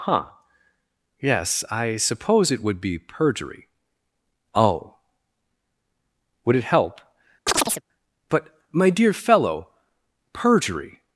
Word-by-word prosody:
"Huh? - - +1 1.0
Yes, - - +1
I 115 0 -3
suppose 180 - +2
it 125 -5 -3
would 105 -4 -3
be 90 -3 -4
perjury. 85 +1 -4 0.9
Oh - - +2 1.5
Would 120 +1 +3
it 130 - +1
help?" - - +1 1.3
"But, 155 0 -1 0.2
my 185 +4 +4
dear 215 +2 +3
fellow! 230 - +2 0.6
Perjury!" 240 -1 +1
130 Hz, 90 wpm, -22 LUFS, -, 1.5 s, my